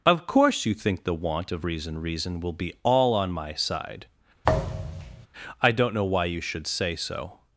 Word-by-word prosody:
"Of 170 0 +6
course 275 +4 +5
you 110 - +2
think 105 -3 -2
the 90 - -1
want 85 +2 -4
of 90 0 -4
reason 80 -2 -4
reason 85 +2 -4
will 85 -1 -5
be 85 0 -6
all 125 -1 +5
on 95 -3 0
my 75 -3 -7
side." - - -3 1.6
"I 125 - +9
don't 120 0 +2
know 105 -2 +1
why 95 -2 +1
you 85 0 -3
should 80 -2 -5
say - - -1
so." - - -6
90 Hz, 180 wpm, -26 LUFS, 85-115 Hz, 1.6 s, I